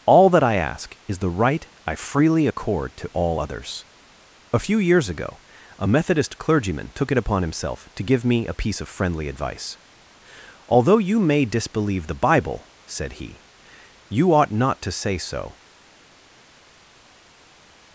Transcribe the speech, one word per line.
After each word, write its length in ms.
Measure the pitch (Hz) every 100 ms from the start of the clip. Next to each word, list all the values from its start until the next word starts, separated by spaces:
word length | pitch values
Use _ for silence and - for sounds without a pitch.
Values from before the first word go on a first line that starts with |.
| -
All 240 | 147 190
that 120 | 170
I 120 | 127
ask 420 | 101 71 60 - - -
is 120 | 92
the 100 | 95
right 400 | 87 120 160 - -
I 80 | -
freely 540 | 78 - 139 160 160
accord 500 | 139 - - 90 65 -
to 120 | -
all 320 | - 85 80
others. 480 | 73 64 - - - - - - - - -
A 60 | 117
few 180 | - 220
years 320 | 180 175 104
ago 300 | 76 50 - - - - -
a 80 | 95
Methodist 500 | 135 170 160 127 -
clergyman 540 | - 156 101 73 52
took 180 | - 139
it 60 | 123
upon 240 | - 98
himself 480 | 85 - 73 58 -
to 80 | -
give 200 | 98 127
me 240 | 120 117 107
a 60 |
piece 260 | 82 - -
of 100 | 76
friendly 420 | - 92 80 76
advice. 480 | 67 67 - - - - - - - - - - - -
"Although 300 | 120 123 220
you 200 | 185 226
may 280 | 170 147 123
disbelieve 600 | 113 - 110 104 95 80
the 140 | 76
bible," 500 | 123 156 71 55 - - -
said 280 | - 71
he, 320 | 64 60 - - - - - - - -
"you 240 | 101 180
ought 180 | 151 147
not 300 | 107 131 -
to 100 | 104
say 240 | - 110 90
so. 440 | - 62 50 - - - - - - - - - - - - - - - - - - _ - - - - -